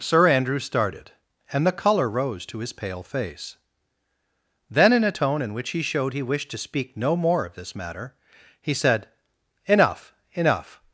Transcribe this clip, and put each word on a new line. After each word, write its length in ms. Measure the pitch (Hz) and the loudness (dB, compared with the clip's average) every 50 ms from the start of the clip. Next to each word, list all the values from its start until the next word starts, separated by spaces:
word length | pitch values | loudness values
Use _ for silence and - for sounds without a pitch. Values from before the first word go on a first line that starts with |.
Sir 260 | - - 165 160 180 | -2 2 4 4 6
Andrew 300 | 175 139 131 127 123 139 | 6 4 4 2 0 -4
started, 540 | 139 - - - 127 110 98 90 - - - _ _ _ _ _ _ _ _ - | -4 -6 -2 -2 0 0 0 -4 -8 -18 -20 _ _ _ _ _ _ _ _ -2
and 120 | 139 156 | 0 0
the 60 | 185 | 0
colour 380 | 180 - - 202 214 185 135 113 | 0 2 0 2 2 2 0 0
rose 380 | 101 123 139 135 107 87 - | -2 -2 -2 -4 -6 -8 -10
to 100 | - - | -10 -10
his 160 | 110 117 123 - | -8 -8 -8 -8
pale 300 | - 110 98 92 90 87 | -8 -8 -6 -6 -8 -10
face. 540 | - - 135 110 87 73 - - - - _ _ _ _ _ _ _ _ _ _ _ _ _ _ _ _ _ _ _ _ _ _ | -6 -6 -4 -4 -6 -8 -12 -16 -16 -18 _ _ _ _ _ _ _ _ _ _ _ _ _ _ _ _ _ _ _ _ _ _
Then 240 | _ 110 139 180 220 | _ 4 6 6 6
in 120 | 247 240 220 | 6 4 2
a 80 | 208 | 0
tone 320 | 180 - 151 135 143 151 | 0 0 0 0 0 -2
in 100 | 131 107 | -4 -4
which 200 | 104 117 123 - | -6 -6 -8 -6
he 100 | - 165 | -6 -4
showed 320 | 151 - - 147 131 135 123 | -4 -2 -2 -2 -2 -2 -4
he 80 | 143 | -6
wished 280 | 135 117 139 143 - - | -4 -2 -4 -4 -4 -8
to 60 | - | -10
speak 380 | 107 - - - 143 123 - _ | -12 -12 -6 -6 -6 -6 -6 _
no 220 | - 117 139 165 | -4 0 0 0
more 260 | 175 170 165 175 160 104 | 2 2 0 0 0 -2
of 120 | 85 - | -6 -10
this 200 | - 90 - - | -14 -16 -12 -10
matter, 400 | 101 90 85 82 90 113 127 _ _ _ _ _ - - _ _ _ | -10 -10 -8 -8 -10 -12 -12 _ _ _ _ _ -20 -20 _ _ _
he 120 | _ 156 143 | _ -6 -4
said: 360 | - - 139 117 107 - _ _ _ _ _ _ _ _ _ _ _ _ | 2 2 2 2 2 -2 _ _ _ _ _ _ _ _ _ _ _ _
"Enough, 480 | - 202 208 175 104 82 - - - _ _ _ _ | 2 6 6 6 4 2 -8 -16 -20 _ _ _ _
enough. 480 | _ 175 170 160 113 90 - - - _ _ _ | _ 0 2 2 2 0 -4 -14 -20 _ _ _